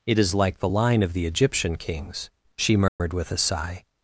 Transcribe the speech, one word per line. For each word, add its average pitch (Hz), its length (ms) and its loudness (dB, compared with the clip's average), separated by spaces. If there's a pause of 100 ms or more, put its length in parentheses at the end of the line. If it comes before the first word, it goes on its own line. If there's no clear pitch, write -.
It 113 100 4
is 98 160 4
like 98 280 0
the 98 80 0
line 110 340 2
of 87 100 0
the 87 140 -2
Egyptian 85 500 0
kings,' 80 540 -10 (260)
she 110 220 2
murmured 92 340 0
with 87 200 -4
a - 60 -4
sigh. 87 460 -4 (200)